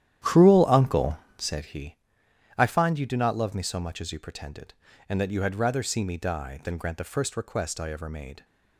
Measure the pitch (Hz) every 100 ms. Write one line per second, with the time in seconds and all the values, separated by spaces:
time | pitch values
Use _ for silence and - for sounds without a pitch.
0 | _ _ - 165 185 196 160 131 127 76
1 | 65 78 _ - - 78 76 76 71 _
2 | _ _ _ _ _ - 120 - 170 151
3 | 131 123 120 110 110 101 - 92 85 -
4 | 82 78 - - 73 73 69 _ _ _
5 | _ 95 98 101 98 98 117 135 120 117
6 | 95 85 90 80 67 69 - 85 85 82
7 | 85 - 135 - - 113 82 - 80 78
8 | 80 78 67 69 _ _ _